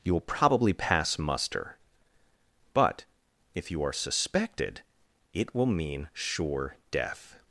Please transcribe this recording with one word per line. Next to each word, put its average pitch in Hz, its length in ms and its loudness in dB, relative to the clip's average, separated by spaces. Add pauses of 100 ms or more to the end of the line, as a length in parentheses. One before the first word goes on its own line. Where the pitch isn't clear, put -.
You 90 100 2
will 85 80 2
probably 123 520 6
pass - 460 0
muster. - 580 -4 (960)
But, - 320 2 (480)
if - 160 -8
you 78 140 -2
are 69 100 -2
suspected, - 880 -4 (520)
it 107 200 -4
will 123 120 0
mean 78 480 -2
sure 69 640 -4 (120)
death." - 460 -6 (160)